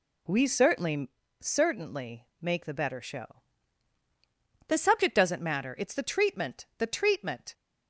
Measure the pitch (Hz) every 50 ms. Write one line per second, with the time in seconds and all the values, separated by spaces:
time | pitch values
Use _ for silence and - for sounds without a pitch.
0 | _ _ _ _ _ - 180 226 277 262 - - 247 294 - - 175 165 151 143
1 | 139 - _ _ _ _ _ _ - - - 294 302 339 262 202 160 151 135 143
2 | 127 117 117 113 _ _ _ _ 160 175 175 170 - - 143 147 151 131 131 123
3 | - - - 127 110 _ - _ _ _ _ _ _ _ _ _ _ _ _ _
4 | _ _ _ _ _ _ _ _ _ _ _ _ _ - 311 311 - 381 440 427
5 | 392 - - 220 185 165 180 131 160 165 151 139 131 131 127 - 196 - - -
6 | 262 - - - 415 403 - 196 165 131 - - - _ _ _ 226 226 - -
7 | 403 415 403 - - 170 131 - _ - - _ _ _ _ _ _